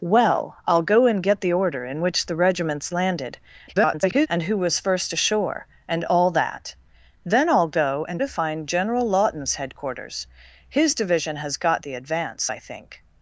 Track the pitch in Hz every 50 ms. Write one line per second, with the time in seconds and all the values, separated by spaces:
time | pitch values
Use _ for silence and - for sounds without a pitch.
0 | - 170 190 233 233 185 139 - - - - - _ - 175 170 165 160 208 233
1 | 254 240 220 196 170 190 202 - - 180 170 180 196 175 143 127 123 127 139 156
2 | 170 180 - - - - 170 160 175 185 185 - 170 160 147 147 - - 175 175
3 | 185 190 185 156 131 120 - - _ - - - - - - 185 - 156 - 151
4 | 180 185 - 277 311 - 175 175 160 175 220 196 180 175 160 - - 196 185 185
5 | - - 170 156 - - 214 214 190 143 - - - _ _ - _ - 165 170
6 | 170 - 185 175 180 185 165 160 131 - - - _ - - - _ _ _ _
7 | - - _ _ _ 175 196 247 302 349 294 202 170 160 - 170 147 135 135 143
8 | 160 - 180 170 - 277 - - 160 156 156 160 156 139 170 175 190 214 240 247
9 | 247 220 190 190 208 - - 156 139 123 - - 139 127 - - - 135 123 127
10 | - - - - - - - - - - - - _ _ - 277 320 302 - -
11 | 214 180 175 160 - 165 151 147 147 147 139 - - 170 165 - - 143 131 123
12 | 131 139 160 165 160 123 98 - - - 110 - - - 120 101 - _ - -
13 | _ _ _ _